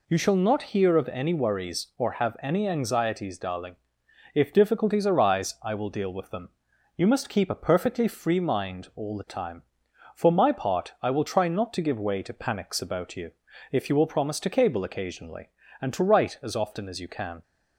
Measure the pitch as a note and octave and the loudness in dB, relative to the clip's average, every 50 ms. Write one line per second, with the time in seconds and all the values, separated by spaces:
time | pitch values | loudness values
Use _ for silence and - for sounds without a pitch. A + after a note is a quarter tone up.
0 | _ _ E3 D#3+ - G#3+ G3 F#3 F3+ G#3 C#4 D4 - - - G3+ F#3+ F3+ E3 D#3+ | _ _ 0 2 4 2 2 4 4 4 2 2 0 -2 2 4 4 6 6 4
1 | C3+ - - B2+ C3+ E3 F3 D#3 B2 A2 G#2 F#2+ F#2 F2+ E2 - - _ _ - | 2 2 -4 -2 -2 -2 0 0 2 0 0 0 -4 -6 -6 -8 -10 _ _ -2
2 | B2 A2 - - A#2+ A2+ - - - C3+ D#3+ G3+ G#3+ G3+ F3 D3+ C3 G#2+ B2 A#2 | -2 -2 0 0 -2 -2 -2 -6 -6 -4 -2 -2 -2 -2 -2 -2 -2 0 0 0
3 | A#2 A2+ G#2+ - G#2+ F#2+ F2 - - F#2 F2 F2 F2 F2+ F2+ _ _ _ _ _ | 0 0 -2 -4 -8 -10 -8 -8 -6 -6 -6 -6 -8 -10 -14 _ _ _ _ _
4 | _ _ _ _ - - _ D3 C#3 - - G3+ G#3 G3+ A#3 G#3+ A3 G#3 G#3 G#3+ | _ _ _ _ -20 -4 _ 0 0 4 6 4 4 4 4 0 0 0 0 0
5 | G3 G#3 F#3 C#3+ A2 G2 F#2+ F#2+ F#2+ - - _ - A2 A2 G2+ G#2+ G#2 - G#2+ | 2 2 4 4 4 4 4 2 0 -6 -8 _ -8 -6 -6 -4 -6 -6 -4 -4
6 | G2 F#2 F2+ F#2+ - _ - F2+ F2 - _ _ _ _ _ _ _ _ _ - | -6 -4 -6 -8 -10 _ -12 -12 -12 -14 _ _ _ _ _ _ _ _ _ 2
7 | E3 G#3 C4+ C4+ - - - G#3 F#3+ - G#3 - - - D#3+ F3+ - B3+ B3 - | 4 4 4 2 0 -2 0 0 0 0 -2 -4 2 4 4 4 4 0 0 0
8 | A#3 G#3 - - - E3 E3+ F#3 F3+ D#3 A#2+ G2+ G2 F#2+ F#2 F#2 F#2+ - _ - | -2 -2 -2 -2 0 0 0 2 2 0 0 0 -2 -4 -8 -10 -14 -16 _ -10
9 | G#2+ G#2 G#2+ G2+ G2 - - G2 F2+ E2+ E2+ E2+ _ _ _ _ _ _ _ _ | -8 -6 -6 -6 -8 -8 -8 -8 -8 -8 -10 -14 _ _ _ _ _ _ _ _
10 | - - _ - - E3+ E3+ F3+ A3+ D4 C#4+ - - G2+ F#2+ F2 - - - _ | -20 -20 _ 4 4 4 6 6 4 4 2 0 0 0 0 0 -2 -6 -12 _
11 | - B2 C3 D3+ D3 - - F#3+ F3+ E3+ E3 G3 A#3 A3+ - - E3 D3+ B2+ A2 | -2 0 0 0 -2 2 2 2 2 2 0 -2 -2 -2 -4 -4 -2 -2 -2 -2
12 | G2+ G#2 G2+ F#2+ F#2 - - _ - - A2+ F#2+ F2 _ - - F#2 F2 F#2+ F2+ | -2 -2 -2 -2 -4 -8 -12 _ -4 -4 -4 -4 -8 _ -8 -8 -6 -4 -6 -6
13 | F2+ - - F#2 E2+ E2 _ _ _ _ - - - - - C3 - - C#3+ C#3+ | -6 -8 -10 -10 -10 -12 _ _ _ _ -20 -20 -12 -4 -4 -4 0 2 2 2
14 | D#3 D#3 - D#3 C#3 D3 D3+ - - F#3 - C4 B3+ G#3 B2+ G2+ F#2 F2+ - G#2+ | 2 2 0 -2 -2 -2 -4 -4 -6 -2 2 2 2 2 2 0 -4 -4 -6 -6
15 | F#2+ F2+ E2+ - - E2 D#2 F#2 - _ _ _ _ - - - - C3 - - | -8 -8 -8 -12 -14 -14 -14 -14 -14 _ _ _ _ -20 -12 -6 -6 -6 -2 0
16 | F3+ G3 G#3+ F#3+ C3 A2+ - - - A2+ - A#2 G#2+ - - - G2+ F#2+ F2+ F#2 | 4 6 6 6 4 2 -4 -10 -10 -6 -4 -4 -4 -4 -6 -10 -8 -8 -10 -10
17 | F2+ - - - G#2 F2 E2+ E2 _ _ _ _ _ _ _ | -12 -12 -8 -8 -8 -8 -8 -12 _ _ _ _ _ _ _